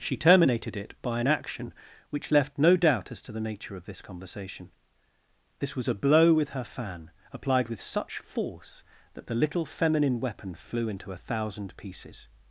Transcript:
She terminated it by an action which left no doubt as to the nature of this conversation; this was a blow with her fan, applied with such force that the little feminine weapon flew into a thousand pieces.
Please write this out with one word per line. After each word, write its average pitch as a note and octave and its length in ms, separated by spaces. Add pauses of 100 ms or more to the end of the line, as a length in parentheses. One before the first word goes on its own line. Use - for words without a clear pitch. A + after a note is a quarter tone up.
She - 160
terminated D3 580
it G2+ 280
by A#2+ 180
an A#2+ 60
action D3 480 (340)
which - 220
left D3 260
no E3 180
doubt C#3 360
as G#2 100
to - 100
the A2 80
nature A2 360
of F2+ 100
this - 160
conversation; F#2 720 (880)
this C3+ 160
was B2 120
a B2+ 60
blow D#3 400
with D#3 160
her C3 140
fan, F2+ 480 (200)
applied B2+ 380
with A#2 100
such - 380
force - 680 (300)
that - 140
the A#2 80
little D3 280
feminine D3 560
weapon G2+ 360
flew A#2 340
into G2 220
a F#2 60
thousand G#2+ 600
pieces. - 520 (220)